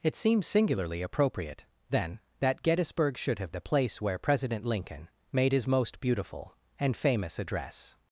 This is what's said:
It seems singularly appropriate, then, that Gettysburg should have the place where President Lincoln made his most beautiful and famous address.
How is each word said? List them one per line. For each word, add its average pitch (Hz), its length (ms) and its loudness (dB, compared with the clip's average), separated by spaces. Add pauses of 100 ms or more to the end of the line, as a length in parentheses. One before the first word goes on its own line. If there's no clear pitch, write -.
It 160 120 0
seems 220 320 2
singularly 98 560 2
appropriate, 90 600 -2 (240)
then, 101 300 -2 (200)
that 131 240 0
Gettysburg 160 540 2
should 123 200 -2
have 90 140 -6
the 90 80 -6
place 135 420 0
where 98 160 0
President 120 480 0
Lincoln 90 440 -4 (240)
made 131 180 4
his 127 160 2
most 131 320 0
beautiful 107 560 -2 (240)
and 135 160 0
famous 110 420 0
address. - 580 -6 (160)